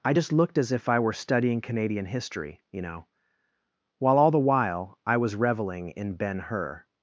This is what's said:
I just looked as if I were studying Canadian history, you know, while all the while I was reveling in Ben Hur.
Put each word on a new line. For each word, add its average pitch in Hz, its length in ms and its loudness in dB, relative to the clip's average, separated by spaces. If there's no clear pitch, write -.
I 135 100 2
just 160 200 2
looked 160 260 2
as 123 140 0
if 123 160 -2
I 120 140 4
were 110 120 2
studying 120 480 0
Canadian 107 440 -4
history, 90 560 -8
you 95 100 -8
know, 82 260 -10
while 131 180 4
all 151 140 6
the 151 80 2
while 107 680 0
I 117 120 2
was 117 180 0
reveling 101 560 -2
in 101 240 -6
Ben 95 260 -4
Hur. 82 440 -8